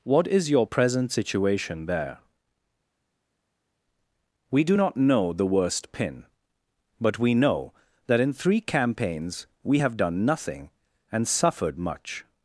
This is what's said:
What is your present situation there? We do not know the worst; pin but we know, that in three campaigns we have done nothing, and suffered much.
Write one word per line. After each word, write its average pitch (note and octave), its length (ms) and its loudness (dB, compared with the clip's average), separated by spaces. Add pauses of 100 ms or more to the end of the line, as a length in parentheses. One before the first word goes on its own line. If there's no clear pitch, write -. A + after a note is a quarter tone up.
What D3+ 240 2
is F#3 220 0
your C3 160 4
present B2+ 480 0
situation G2 720 -2
there? D#2 340 -4 (2250)
We C#3 140 2
do F#3+ 140 2
not G3 200 0
know B2 360 2
the F#2+ 140 0
worst; F#2 440 0
pin C#2 340 -8 (800)
but G#2+ 160 0
we A#2+ 160 2
know, A2+ 380 2 (340)
that A#2+ 140 2
in C#3 120 0
three G3+ 280 0
campaigns G2 840 -4 (160)
we C#3+ 180 2
have B2 180 0
done F#2 280 0
nothing, C#3 440 -4 (420)
and A2+ 160 -2
suffered E2 520 -2
much. - 460 -8 (200)